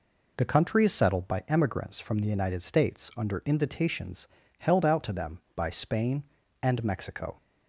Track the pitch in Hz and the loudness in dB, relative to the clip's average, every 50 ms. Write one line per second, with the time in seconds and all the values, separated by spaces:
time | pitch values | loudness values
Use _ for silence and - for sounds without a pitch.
0 | _ _ _ _ _ _ _ - 127 - - 151 170 - - 220 220 202 - - | _ _ _ _ _ _ _ -2 -2 4 4 4 4 4 4 4 4 4 4 4
1 | 113 92 95 90 92 - 95 95 - - 151 165 156 117 - - - - - - | 4 4 4 0 -2 -4 -6 -6 -2 0 2 2 2 2 0 -4 -6 -4 -6 -6
2 | - - 113 107 107 107 107 98 95 95 92 87 - - - 160 139 98 - - | -4 -2 -2 -2 0 0 0 0 0 -2 -2 -2 -4 0 2 2 2 2 -2 -6
3 | - - - - 110 104 101 113 _ 143 147 151 151 - - - 165 165 - - | -12 -10 -6 -6 -4 -2 -4 -4 _ 0 0 0 0 -4 -2 -2 -2 -2 -2 -6
4 | - 92 87 - - _ _ _ _ _ _ _ - - 175 185 170 151 156 160 | -8 -8 -8 -10 -12 _ _ _ _ _ _ _ 2 2 4 4 4 4 2 2
5 | - - 98 87 80 78 82 - _ _ _ - 85 82 - - - _ 113 110 | 0 -4 -4 -4 -4 -6 -8 -14 _ _ _ -4 -4 -2 -2 -4 -2 _ -2 0
6 | 113 123 135 147 143 _ _ _ _ _ _ _ - 131 123 120 113 107 95 - | 0 0 -2 -4 -6 _ _ _ _ _ _ _ -2 0 0 0 0 -2 -4 -4
7 | - - - - - - - _ _ _ _ _ _ | -8 -12 -10 -8 -10 -10 -10 _ _ _ _ _ _